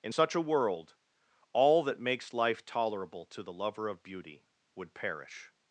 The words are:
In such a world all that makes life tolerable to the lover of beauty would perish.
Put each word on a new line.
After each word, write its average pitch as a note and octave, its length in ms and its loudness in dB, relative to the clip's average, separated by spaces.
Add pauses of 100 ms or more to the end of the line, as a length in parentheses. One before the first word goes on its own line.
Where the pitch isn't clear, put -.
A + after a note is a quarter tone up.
In A2+ 100 -6
such D#3+ 260 2
a E3+ 60 2
world A#2+ 520 0 (600)
all D3 280 8
that D3 180 -2
makes B2 320 -2
life A#2 320 2
tolerable G2 640 -2
to - 160 -12
the F#2 120 -10
lover G#2 340 -4
of G2 160 -6
beauty E2+ 420 -14 (300)
would F2+ 180 -10
perish. - 580 -8 (200)